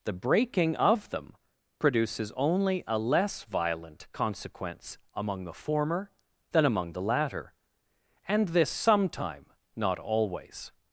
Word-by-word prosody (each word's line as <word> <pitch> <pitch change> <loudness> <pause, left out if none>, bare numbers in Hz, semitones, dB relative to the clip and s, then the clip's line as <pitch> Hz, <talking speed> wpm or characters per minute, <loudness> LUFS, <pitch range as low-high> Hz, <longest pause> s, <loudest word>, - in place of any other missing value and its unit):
The 105 - -2
breaking 165 - +2
of 215 -1 +4
them - - -7 0.4
produces 115 -6 +1
only 185 +7 +2
a 110 - +1
less 150 - +1
violent 85 -5 -4
consequence - - -5 0.2
among 100 -3 -4
the 85 - -9
former 155 +6 -2 0.4
than 160 -3 +5
among 90 -10 +1
the 90 - -5
latter, 135 +8 -1 0.7
and 210 0 +2
this 165 -3 +4
sometime, 205 -5 +1 0.3
not - - 0
always. 110 -4 -3
145 Hz, 120 wpm, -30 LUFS, -, 0.7 s, than